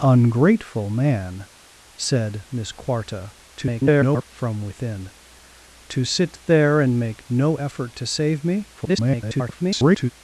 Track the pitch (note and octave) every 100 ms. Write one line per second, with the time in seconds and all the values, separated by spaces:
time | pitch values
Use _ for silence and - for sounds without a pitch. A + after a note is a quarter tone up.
0 | C#3 B2 A#2+ A#2 E3 A3 - A2+ G2+ A2
1 | C#3+ A2+ F#2 F#2 G2+ - - - - -
2 | - C3 G#2+ G#2 - B2 A2 - - A#2
3 | G#2 G2+ G2 - - - - A#2 C3+ D3
4 | C3 D3 - - A#2+ G#2+ G#2 - A#2+ G2+
5 | F#2+ - - - - - - - - -
6 | B2 - F3 - - D#3+ D3 D3+ C3 A#2+
7 | A#2 G#2+ - B2 D3 D3+ C#3+ - A#2+ -
8 | A#2+ - D3+ D#3 E3 G3 G3+ - - F#3+
9 | A#2+ B2+ A2 C3+ A#2+ - F3+ G3+ C#3 G3
10 | B2 -